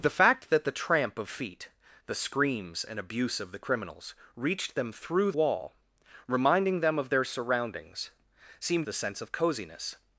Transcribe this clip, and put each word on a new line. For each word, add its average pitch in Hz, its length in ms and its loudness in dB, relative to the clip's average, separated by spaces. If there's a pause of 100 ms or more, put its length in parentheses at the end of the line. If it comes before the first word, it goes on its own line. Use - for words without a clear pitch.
The 147 80 4
fact 226 400 4
that 156 140 4
the 135 80 -2
tramp 139 480 0
of 104 100 -6
feet, - 400 -10 (380)
the 104 80 -2
screams 120 680 -2
and 110 140 -8
abuse 110 420 -2
of 92 120 -8
the 98 80 -10
criminals, 92 560 -4 (200)
reached 165 380 -4
them 120 180 -2
through 190 400 0
wall, 139 420 0 (540)
reminding 165 540 4
them 156 180 2
of 131 100 -4
their 131 160 4
surroundings, 117 840 -2 (480)
seemed 170 280 0
the 110 120 -4
sense 101 280 -4
of 113 100 -8
coziness. 113 640 -2 (240)